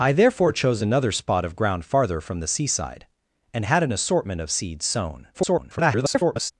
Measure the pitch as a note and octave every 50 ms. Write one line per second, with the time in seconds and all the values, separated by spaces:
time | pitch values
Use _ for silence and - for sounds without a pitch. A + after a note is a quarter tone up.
0 | B2+ C3+ C#3+ D#3+ A3 B3 - - F3+ E3 - - - C3 A#2+ G#2 A2 G#2 A#2 C#3+
1 | C3+ G#2+ F2+ - - - G2+ F2+ F2 E2+ E2 - A2 G2+ F#2+ F2 D#2+ - - C#3
2 | C3 F#2+ E2+ D#2 - - F#2+ E2+ D#2+ D#2 - - D3+ C3 - - D#2+ B1+ B1 B1
3 | - _ _ _ _ _ _ _ _ _ - A#2+ G#2+ G#2+ D#3 F3 E3+ C3+ G#2 F#2
4 | - - F#3 E3 - G2 F#2 E2 D#2+ D2+ - - G#2+ F2 D#2+ D#2 - - - A#2
5 | F#2 D#2+ C#2 B1+ C2 - _ - F3+ - F3+ D#3 C3 B2 - - E3 D#3 A2 A2+
6 | B2+ - - - F3+ D#3+ - - - - _